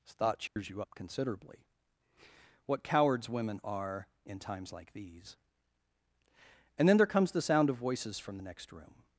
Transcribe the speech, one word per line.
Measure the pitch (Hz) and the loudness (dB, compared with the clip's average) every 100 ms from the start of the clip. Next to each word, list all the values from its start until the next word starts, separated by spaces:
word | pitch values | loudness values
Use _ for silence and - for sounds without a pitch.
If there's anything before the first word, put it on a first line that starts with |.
This | - | -20
thought | - 110 - | -2 -2 0
cheers | - 107 98 | -6 -8 -8
you | 98 | -10
up | 101 | -10
considerably. | - 92 - 131 95 - - _ _ _ _ _ _ - - - _ | -12 -8 -4 -4 -6 -12 -20 _ _ _ _ _ _ -20 -20 -20 _
What | - 139 | -4 -4
cowards | - 156 147 127 113 | 2 4 4 2 -2
women | 120 110 101 | -4 -4 -6
are | 104 101 98 98 95 _ | -6 -6 -4 -6 -10 _
in | - 98 | -14 -12
times | - 95 90 | -8 -10 -10
like | 87 87 | -14 -14
these! | - 95 85 98 - _ _ _ _ _ _ _ _ _ _ - _ _ - | -16 -16 -16 -20 -20 _ _ _ _ _ _ _ _ _ _ -20 _ _ 4
And | 165 | 6
then | 208 | 8
there | 202 | 6
comes | 196 185 | 4 2
the | 175 | 0
sound | - 156 147 | 2 4 4
of | 123 | 0
voices | 123 127 110 101 | -4 -4 -6 -10
from | - | -12
the | 98 | -12
next | 95 90 - | -12 -14 -16
room. | 85 76 - _ | -18 -18 -20 _